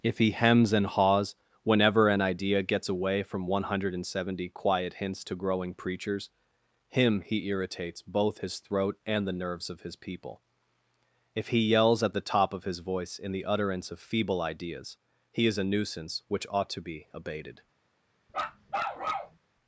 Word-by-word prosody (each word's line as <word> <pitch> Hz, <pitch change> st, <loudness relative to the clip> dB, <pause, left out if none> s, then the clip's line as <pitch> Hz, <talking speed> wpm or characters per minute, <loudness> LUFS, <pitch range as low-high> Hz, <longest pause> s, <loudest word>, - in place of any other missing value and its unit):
If 115 Hz, -, 0 dB
he 110 Hz, -1 st, +5 dB
hems 115 Hz, 0 st, +6 dB
and 105 Hz, -2 st, +4 dB
haws 100 Hz, 0 st, +4 dB, 0.3 s
whenever 110 Hz, 0 st, +7 dB
an 100 Hz, -1 st, +4 dB
idea 95 Hz, +1 st, +1 dB
gets 100 Hz, +2 st, -1 dB
away 95 Hz, +1 st, 0 dB
from 100 Hz, -2 st, -6 dB
one 95 Hz, +2 st, 0 dB
hundred 95 Hz, -3 st, -2 dB
seventy 95 Hz, -2 st, -4 dB
Quiet 90 Hz, -2 st, 0 dB
Hints 95 Hz, -1 st, -5 dB
to -, -, -5 dB
Growing 90 Hz, -1 st, -3 dB
Preachers. 100 Hz, +2 st, -5 dB, 0.6 s
him 115 Hz, -6 st, +4 dB
he 105 Hz, +3 st, -2 dB
irritates 95 Hz, -3 st, -4 dB
both 105 Hz, +3 st, 0 dB
his 95 Hz, -1 st, -5 dB
throat 100 Hz, 0 st, -2 dB
and 105 Hz, -2 st, 0 dB
the 95 Hz, -, -2 dB
nerves 90 Hz, -1 st, -5 dB
of 90 Hz, -1 st, -11 dB
his 85 Hz, +1 st, -10 dB
people. 90 Hz, -1 st, -12 dB, 0.9 s
If 110 Hz, 0 st, -4 dB
he 120 Hz, -, +4 dB
yells 110 Hz, +1 st, +6 dB
at 105 Hz, -4 st, +2 dB
the -, -, -4 dB
top -, -, +4 dB
of -, -, -8 dB
his 90 Hz, -3 st, -5 dB
voice 90 Hz, 0 st, -5 dB
in 100 Hz, -, -7 dB
the 95 Hz, 0 st, -5 dB
utterance 100 Hz, -3 st, -1 dB
of 85 Hz, -, -11 dB
feeble 105 Hz, -5 st, -1 dB
ideas 80 Hz, +1 st, -7 dB, 0.3 s
he 115 Hz, -, +2 dB
is 110 Hz, -2 st, +2 dB
a -, -, +1 dB
nuisance 95 Hz, -5 st, -2 dB
which -, -, -3 dB
ought 100 Hz, -1 st, 0 dB
to -, -, -5 dB
be 80 Hz, -4 st, -11 dB
abated. 75 Hz, 0 st, -10 dB
95 Hz, 170 wpm, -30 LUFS, 90-105 Hz, 0.9 s, whenever